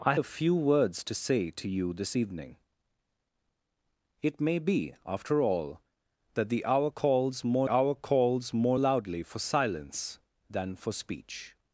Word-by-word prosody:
I - - +4
a - - +2
few 165 +3 +1
words 145 - +3
to - - -5
say 85 - +1
to 100 - -6
you 90 -2 -2
this 100 +6 -2
evening.... 95 -9 -5 1.6
It 150 0 -1
may 165 +3 +2
be, 185 +4 0
after 100 +11 0
all, 85 - 0 0.5
that 110 -2 -1
the 120 -1 -1
hour 140 +3 +3
calls 130 -3 +1
more 125 +2 +2
hour 135 +3 +4
calls 125 -3 +1
more 120 +2 +3
loudly 120 -11 +1
for - - -11
silence 70 -3 -1 0.3
than 95 0 -5
for - - -5
speech. - - -7
125 Hz, 150 wpm, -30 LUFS, 95-140 Hz, 1.6 s, I